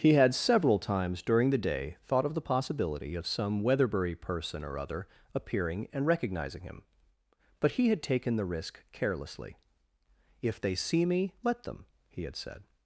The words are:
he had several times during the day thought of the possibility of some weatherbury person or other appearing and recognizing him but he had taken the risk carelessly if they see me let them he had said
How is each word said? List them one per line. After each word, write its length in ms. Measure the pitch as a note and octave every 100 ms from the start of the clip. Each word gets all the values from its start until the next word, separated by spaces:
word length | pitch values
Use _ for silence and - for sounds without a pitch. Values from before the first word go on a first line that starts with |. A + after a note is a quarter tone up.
he 120 | D#3
had 200 | D3+ B2+
several 460 | B2+ - A#3 D3+ G#2
times 420 | - G2 F2+ F2+
during 300 | - A#2 C3
the 80 | C3+
day 380 | F#2 C#2 C#2+ -
thought 240 | - C3
of 80 | C#3+
the 140 | D#3+ -
possibility 640 | C3 - D3 E2+ D2 C#2
of 140 | E2+ -
some 340 | - G2+ G#2
weatherbury 580 | A2 C3+ B2 G2 F2+ E2
person 440 | - F2 - D2+
or 160 | C#2+ C#2
other 280 | C#2+ D#2+ - - _
appearing 540 | C3+ - G#2+ E2+ F2+ -
and 140 | C#3 D3
recognizing 560 | E3+ G#2+ F2 C#2 -
him 220 | F2 - _ _ _ _ _ _ _ _
but 140 | D3
he 160 | - B3
had 120 | G3+
taken 340 | - B2+ -
the 100 | A2+
risk 380 | F#2 E2 - - _
carelessly 680 | - A2+ E2 C#2 - A1 - _ _ _ _ _ _ _ _
if 180 | A#2 -
they 140 | G2+
see 320 | F#2 - E3+
me 300 | F3 F3+ F#3+ _
let 220 | A#3+ A#3+
them 200 | - A1 - _ _
he 140 | -
had 120 | D#2
said 280 | - - - - _